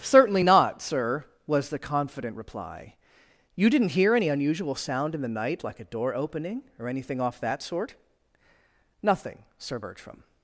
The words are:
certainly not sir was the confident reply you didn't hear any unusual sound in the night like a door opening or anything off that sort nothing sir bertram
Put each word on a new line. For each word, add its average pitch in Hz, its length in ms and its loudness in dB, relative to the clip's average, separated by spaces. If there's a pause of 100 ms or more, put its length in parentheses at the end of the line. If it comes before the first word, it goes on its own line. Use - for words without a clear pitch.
certainly 202 420 6
not 175 380 6
sir 135 460 -2 (200)
was 143 220 0
the 147 100 -6
confident 135 600 -4
reply 101 600 -12 (600)
you 196 140 4
didn't 240 200 2
hear 185 240 4
any 214 140 2
unusual 143 480 -2
sound 147 400 -4
in 147 60 -6
the 127 60 -4
night 113 360 -4
like 107 160 -8
a 110 40 -16
door 117 300 -4
opening 160 480 -6 (160)
or 120 100 -8
anything 127 320 -6
off 123 200 -2
that 123 240 -6
sort - 320 -6 (1040)
nothing 190 420 -2 (140)
sir 123 220 -10
bertram - 480 -14 (180)